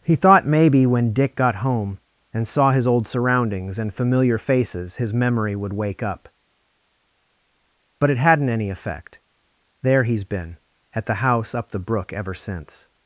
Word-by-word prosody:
He 165 0 +3
thought 190 +4 +7
maybe 150 -3 +5
when 120 -2 +1
Dick 135 +4 0
got 125 -4 +1
home 105 -3 -3 0.3
and 115 0 -3
saw 135 +3 +4
his 130 -2 +1
old 120 -2 +2
surroundings 120 -7 -1
and 110 -2 -5
familiar 125 -1 +1
faces 110 -8 -2
his 115 -4 -3
memory 120 -4 0
would 100 0 -6
wake 100 -1 -5
up. - - -7 1.7
But 145 - +3
it 140 - +1
hadn't 145 0 +4
any 110 -3 -2
effect. 95 -1 -10 0.6
There 130 0 +4
he's 115 -3 -2
been 90 -4 -8 0.4
at 110 - -5
the 115 - -2
house 120 0 0
up 120 -2 -6
the 105 - -5
brook 95 -1 -5
ever 100 -1 -7
since. 90 -4 -8
115 Hz, 165 wpm, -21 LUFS, 100-130 Hz, 1.7 s, thought